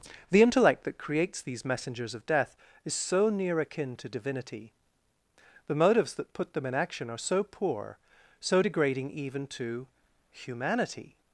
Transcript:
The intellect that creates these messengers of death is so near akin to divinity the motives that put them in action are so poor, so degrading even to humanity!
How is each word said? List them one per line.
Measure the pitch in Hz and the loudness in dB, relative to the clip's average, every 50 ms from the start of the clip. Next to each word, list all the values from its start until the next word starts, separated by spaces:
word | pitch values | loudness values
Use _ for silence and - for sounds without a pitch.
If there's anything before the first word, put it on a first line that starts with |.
| - - - - - _ | -20 -20 -20 -20 -4 _
The | 175 202 | 8 8
intellect | 220 240 - 262 226 156 127 - - | 8 8 8 8 8 8 6 4 -4
that | 135 - | -10 -8
creates | - - - 147 156 175 190 - - | -8 -8 -2 0 0 0 0 -4 -12
these | - 143 123 110 - | -10 -10 -10 -6 -2
messengers | 131 127 - - - 120 120 120 107 107 | -4 -4 -2 -4 -10 -8 -8 -8 -8 -8
of | 110 _ | -10 _
death | - 156 147 123 - - _ - - - - _ | 0 2 2 2 0 -6 _ -20 -20 -20 -14 _
is | 160 - | -8 -6
so | - - - 185 185 208 220 | -6 -2 0 2 2 2 2
near | 208 196 190 180 170 160 | 2 0 -2 0 0 -2
akin | 151 - - 165 147 127 123 | -2 -2 -4 -6 -6 -6 -6
to | - - 117 | -10 -12 -8
divinity | 104 120 104 135 135 131 123 - - 107 110 110 _ _ _ _ _ _ _ _ _ _ _ _ _ _ - - - - _ - | -10 -6 -6 -4 -6 -6 -8 -8 -14 -14 -14 -18 _ _ _ _ _ _ _ _ _ _ _ _ _ _ -20 -20 -20 -20 _ -6
the | 151 | 2
motives | 151 160 190 226 226 156 - - | 4 4 6 6 4 2 0 -4
that | - - _ _ | -10 -10 _ _
put | - 180 - - | -8 -8 -4 -4
them | 160 131 | -4 -4
in | 131 127 | -2 0
action | 135 - - - - 135 117 | 0 -2 -2 -4 -10 -8 -8
are | 117 | -8
so | 117 - - 185 190 208 | -8 -2 0 0 0 0
poor, | - - - 202 175 127 104 104 107 107 _ _ _ _ _ _ _ _ _ | -2 -6 -4 -2 -2 -2 -2 -6 -12 -14 _ _ _ _ _ _ _ _ _
so | - - 185 185 | -2 2 4 4
degrading | 185 - 156 165 151 139 131 131 131 143 | 4 2 2 2 0 2 0 -2 -6 -6
even | 151 156 139 135 127 139 139 | -8 -8 -8 -6 -6 -8 -8
to | 135 - - 123 117 117 123 131 _ _ _ _ _ _ _ _ _ | -8 -8 -8 -6 -6 -6 -8 -10 _ _ _ _ _ _ _ _ _
humanity! | _ - - - 123 120 127 156 208 247 202 - - - - - _ _ _ _ | _ -16 -12 -10 -8 -4 -2 -2 0 0 -2 -4 -6 -14 -16 -18 _ _ _ _